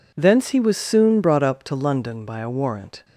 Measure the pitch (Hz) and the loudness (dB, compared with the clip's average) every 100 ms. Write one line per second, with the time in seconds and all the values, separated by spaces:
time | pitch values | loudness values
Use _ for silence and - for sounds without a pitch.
0 | _ - 175 240 - 262 226 196 - 220 | _ 2 4 4 2 0 0 -2 0 2
1 | 220 220 175 147 135 131 - 139 143 135 | 4 4 2 2 0 -2 -6 -4 -2 -2
2 | 120 113 107 113 113 127 135 104 98 - | -4 -10 -12 -10 -8 -4 -4 -6 -12 -20
3 | _ | _